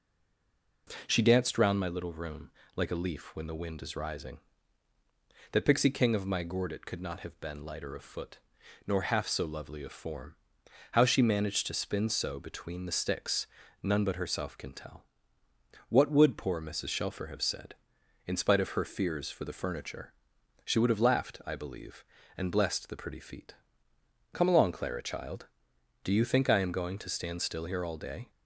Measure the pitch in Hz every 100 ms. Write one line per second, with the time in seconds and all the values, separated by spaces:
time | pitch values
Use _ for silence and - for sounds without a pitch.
0 | _ _ _ _ _ _ _ _ _ -
1 | - - 110 120 123 - 104 101 92 87
2 | 87 80 82 76 - _ - - 90 87
3 | 90 76 - - 80 80 85 80 80 76
4 | 76 76 73 - _ _ _ _ _ _
5 | _ _ _ - - 107 127 139 139 -
6 | 120 107 95 92 85 92 92 78 - 87
7 | 90 85 85 - 78 73 76 78 71 71
8 | - - 71 - _ _ - - - 98
9 | - 110 - - 82 78 76 76 69 -
10 | 82 76 65 - _ _ _ - - 117
11 | 127 - 117 104 104 - - - - 101
12 | 110 - 73 69 80 - - 87 90 -
13 | - 95 - - - - - _ 98 104
14 | 98 87 87 - 73 - - - - -
15 | _ _ _ _ _ _ _ - - 117
16 | 147 147 151 107 98 85 78 - - -
17 | 98 - 78 - - - - - _ _
18 | _ _ - 92 - 98 95 - 87 -
19 | 92 76 73 - 85 - 92 82 - -
20 | - _ _ _ _ _ - 113 117 104
21 | 123 120 - - - 78 73 58 55 -
22 | _ _ - - 92 98 95 - - -
23 | - 76 - - - - _ _ _ _
24 | _ _ _ - 180 175 98 - 67 62
25 | - - 67 95 - _ _ _ _ _
26 | - 101 117 135 135 104 92 90 87 95
27 | - - 85 85 - 82 82 90 87 78
28 | 69 71 - _